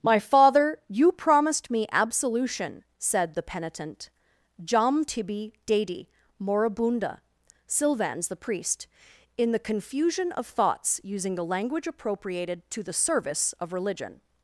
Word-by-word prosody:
'My 225 -1 +6
father, 275 +7 +6
you 275 - +5
promised 310 -4 +3
me 225 -2 0
absolution,' 235 +2 0
said 170 -3 0
the 170 - -3
penitent, 160 -3 -10 0.5
'Jam 240 - +3
tibi 215 -4 -6
dedi, 210 -4 -1 0.3
moribunda,' 225 +4 -1 0.5
silvans 220 - +1
the 185 - -8
priest, - - -3 0.5
in 235 -1 +1
the 225 - 0
confusion 315 - -2
of - - -6
thoughts - - +1
using 195 -1 -4
the 175 -1 -4
language 230 - -3
appropriated 190 - -6
to 220 - -6
the 185 -3 -10
service 155 - +2
of 175 +1 -8
religion. 185 0 -6
215 Hz, 125 wpm, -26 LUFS, 185-275 Hz, 0.5 s, My